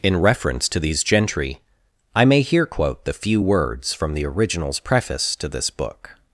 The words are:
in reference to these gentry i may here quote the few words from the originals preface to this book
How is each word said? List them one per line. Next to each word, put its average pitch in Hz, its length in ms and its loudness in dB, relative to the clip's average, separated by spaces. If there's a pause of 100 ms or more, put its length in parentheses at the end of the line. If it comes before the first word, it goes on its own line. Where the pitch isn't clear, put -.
in 95 140 2
reference 82 520 2
to - 100 -2
these 78 240 -2
gentry 90 580 0 (540)
i 117 100 6
may 139 160 6
here 165 240 2
quote 69 400 -4
the 73 80 -2
few 107 260 0
words 85 540 0
from 76 220 -4
the 73 120 -2
originals 78 540 -4
preface - 560 -2
to 76 140 -8
this 65 200 -6
book - 500 -10 (140)